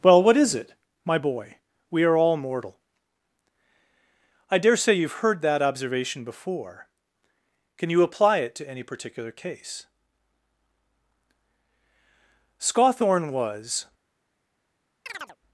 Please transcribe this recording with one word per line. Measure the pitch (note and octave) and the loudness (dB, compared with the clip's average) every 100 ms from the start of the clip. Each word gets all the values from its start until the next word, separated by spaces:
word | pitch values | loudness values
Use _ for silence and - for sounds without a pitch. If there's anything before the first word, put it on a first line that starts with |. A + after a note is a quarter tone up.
'Well, | F#3 F3+ | 8 8
what | G3+ B3+ | 8 4
is | C#4 | 2
it?' | A#2+ - _ _ _ | -2 -10 _ _ _
'My | - D#3+ | -4 -4
boy, | C#3+ B2 G#2 - _ _ _ | -2 -8 -12 -20 _ _ _
we | E3 | 0
are | E3+ D#3+ | 2 4
all | E3 D#3+ | 2 0
mortal. | C3+ B2+ G#2 _ _ _ _ _ _ _ _ _ _ _ _ _ _ _ _ _ _ | -4 -8 -10 _ _ _ _ _ _ _ _ _ _ _ _ _ _ _ _ _ _
I | F#3+ | 2
dare | G#3 A#3 | 4 2
say | - | 2
you've | G3 D#3+ - | 0 0 -2
heard | A3+ F#3+ | -2 0
that | D3+ D3 | 0 0
observation | C#3 C3 C3 B2+ B2+ C#3+ | 0 -2 -6 -4 -6 -8
before; | A#2+ - - F3 F#2+ F2 - _ _ _ _ _ _ _ _ - | -12 -14 -10 -10 -12 -18 -20 _ _ _ _ _ _ _ _ -8
can | E3+ | 0
you | F3 | 2
apply | E3+ - G#3 G3 | 2 4 2 2
it | A#2+ - | -4 -10
to | C#3 | -14
any | B2+ | -14
particular | B2 C3 A#2+ - A2+ | -14 -14 -12 -12 -12
case? | - F3+ B2+ - - - _ _ _ _ _ _ _ _ _ _ _ _ _ _ _ _ _ _ _ _ _ _ _ _ _ _ _ | -12 -12 -12 -16 -18 -18 _ _ _ _ _ _ _ _ _ _ _ _ _ _ _ _ _ _ _ _ _ _ _ _ _ _ _
Scawthorne | - - B3+ B3 G#3 F#3 D#3 | -2 2 2 2 0 0 -2
was | C3 A2+ G#2 A#2 - - _ _ _ _ _ _ _ _ _ _ _ - F#4+ - - _ | -4 -4 -6 -10 -10 -10 _ _ _ _ _ _ _ _ _ _ _ -20 -18 -20 -20 _